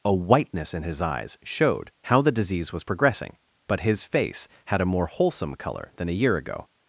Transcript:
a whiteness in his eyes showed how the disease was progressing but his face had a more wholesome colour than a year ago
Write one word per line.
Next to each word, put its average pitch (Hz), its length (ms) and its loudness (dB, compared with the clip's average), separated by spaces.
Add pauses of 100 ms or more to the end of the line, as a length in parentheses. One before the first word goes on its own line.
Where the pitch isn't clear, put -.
a 101 120 4
whiteness 92 580 2
in 85 80 -6
his 80 180 -6
eyes 69 440 -4
showed - 480 -2 (140)
how 131 180 4
the 143 80 6
disease 92 420 -2
was 85 100 -6
progressing - 540 0 (320)
but 101 140 0
his 110 240 0
face - 420 -2 (180)
had 98 140 0
a 90 60 2
more 90 220 2
wholesome 85 480 -2
colour 50 420 -10
than 87 100 -4
a 85 60 -2
year 104 240 2
ago 50 320 -8 (200)